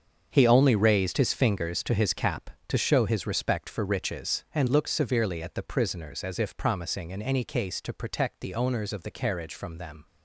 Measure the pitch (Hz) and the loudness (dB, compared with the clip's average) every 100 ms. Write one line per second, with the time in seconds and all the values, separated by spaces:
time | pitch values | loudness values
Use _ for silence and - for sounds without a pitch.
0 | _ _ _ - 120 123 139 107 110 104 | _ _ _ 4 8 8 8 6 6 4
1 | 95 - 123 - 120 98 85 87 - 95 | 2 2 0 2 2 2 -2 -4 -2 0
2 | 104 - 104 80 - - - 123 - 139 | 0 0 -2 -2 -10 -16 -4 -2 2 2
3 | 101 110 - 95 - 87 - - 98 98 | 4 0 -2 -4 0 -2 -2 -6 0 0
4 | - 73 - - _ 151 127 143 - - | -2 -8 -6 -6 _ -2 2 2 0 -4
5 | 131 120 107 85 80 - - - 113 87 | 0 0 0 -2 -6 -8 -4 -2 -2 -4
6 | 78 - 95 92 107 - 127 95 85 - | -10 -8 -6 -4 -4 -2 -2 -2 -4 -6
7 | 85 95 120 131 120 135 95 - - - | -6 -6 -2 -2 -2 -4 -4 -6 -8 -8
8 | 113 - 135 _ 101 101 127 123 104 101 | -8 -4 -4 _ -8 -2 0 0 -4 -6
9 | 110 - 123 90 80 - 87 82 82 76 | -8 -4 -2 -2 -6 -8 -10 -8 -12 -14
10 | - _ | -20 _